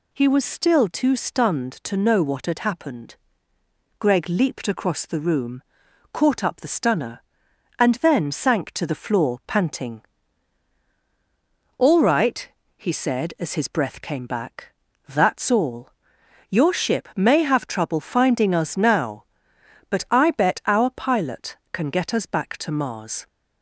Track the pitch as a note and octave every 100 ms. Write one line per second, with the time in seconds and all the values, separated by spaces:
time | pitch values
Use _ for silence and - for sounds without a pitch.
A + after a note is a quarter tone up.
0 | _ - C#4 C#4 - - E4+ D#4+ G3+ -
1 | B3+ C4 - - A3+ D3+ B2+ - - G3
2 | G#3+ A3 C#3+ C#3 - E3 G#3+ F3 C#3+ A#2+
3 | A2+ - _ _ _ _ _ _ _ _
4 | G#3 F#3+ E3+ F3+ C4 - - F#3 F#3 D3
5 | - D#3+ D#3+ D#3 A#2+ B2+ _ _ _ _
6 | _ - D4+ A#3+ F#3+ - - - A#3 G3+
7 | A#2+ A#2 _ _ _ _ _ - B3 A#3
8 | E4 C4+ D3 - C4 A3 - - D3 D#3
9 | - G3+ C#3+ B2 - G#3+ F3 - B2 A2
10 | _ _ _ _ _ _ _ _ _ _
11 | _ _ _ _ _ _ _ - C4+ E4+
12 | G#3+ C#3+ A3+ - - _ _ _ - -
13 | D#3 B2+ E3 - D#3+ - C#3 - C3+ -
14 | - C#3 B2 B2 A#2+ - - _ _ _
15 | - C#3 G3 - - A#3+ D3 A#2+ - _
16 | _ _ _ _ _ F#3+ E4 F4+ - D#3
17 | - - G3+ D4+ D4 C4 - - F3 D#3
18 | - B3 C4 A#3+ G#3 F3 D#3+ F#3+ A3+ G3+
19 | A#2+ G#2+ _ _ _ _ _ _ _ G3+
20 | - A#3+ D#4+ - F#3 - - G#3 B3 -
21 | - A#3+ D3 G#2+ - - _ - D3 F3+
22 | F3+ A3+ - E3 - - - D3+ C#3 A2
23 | A2 - - _ _ _